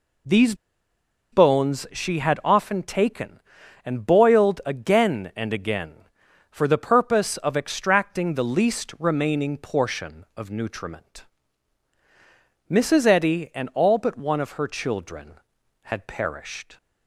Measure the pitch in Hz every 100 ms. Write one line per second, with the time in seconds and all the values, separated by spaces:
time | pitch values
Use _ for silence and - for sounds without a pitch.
0 | _ _ 139 202 247 208 _ _ _ _
1 | _ _ _ - 156 135 139 139 - -
2 | - 165 151 151 - 202 - 196 - -
3 | 226 - 101 92 _ _ - _ - 123
4 | 104 180 233 226 202 185 - 135 117 208
5 | 220 120 92 - 110 107 98 104 80 78
6 | _ _ _ _ _ - 147 151 - 240
7 | 240 226 196 - 143 143 - - 190 196
8 | - - 175 139 120 135 233 - - -
9 | 165 151 151 147 143 143 - 151 123 -
10 | 80 78 - - 101 104 113 - 87 80
11 | _ - _ _ _ _ _ _ _ _
12 | _ _ _ _ _ _ _ 190 247 320
13 | 233 185 160 170 156 135 131 135 180 220
14 | 226 - 143 151 143 - 143 - 139 101
15 | 87 78 73 82 _ _ _ _ - 107
16 | - - 90 71 - - - - _ _